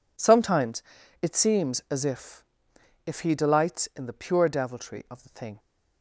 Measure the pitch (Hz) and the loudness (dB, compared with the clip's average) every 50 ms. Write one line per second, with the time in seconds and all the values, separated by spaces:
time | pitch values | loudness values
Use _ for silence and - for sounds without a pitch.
0 | _ _ _ - - - 226 233 220 - 190 151 127 113 117 - _ - - - | _ _ _ -2 6 6 6 6 6 2 2 2 0 -2 -6 -12 _ -18 -20 -20
1 | - _ _ _ - 160 - - - 220 220 202 170 131 123 - _ _ 147 135 | -20 _ _ _ -6 -4 -2 0 2 2 2 2 0 -2 -4 -6 _ _ -6 -2
2 | 139 143 127 - - - - - _ _ _ _ _ _ _ _ _ _ _ _ | -2 -4 -4 -6 -12 -20 -20 -20 _ _ _ _ _ _ _ _ _ _ _ _
3 | _ - 156 - - 170 156 143 156 147 151 151 160 175 _ - - - _ - | _ -12 -12 -4 -2 -2 0 0 2 2 4 2 2 0 _ -8 -8 -8 _ -12
4 | 131 120 117 _ - - 185 175 175 160 143 143 131 120 123 117 - - 110 - | -12 -12 -12 _ -6 0 2 2 2 2 2 -2 -4 -4 -8 -14 -14 -12 -14 -14
5 | - _ 120 - _ - _ - 127 110 101 104 _ _ _ _ _ _ _ _ | -14 _ -18 -20 _ -20 _ -14 -14 -14 -14 -16 _ _ _ _ _ _ _ _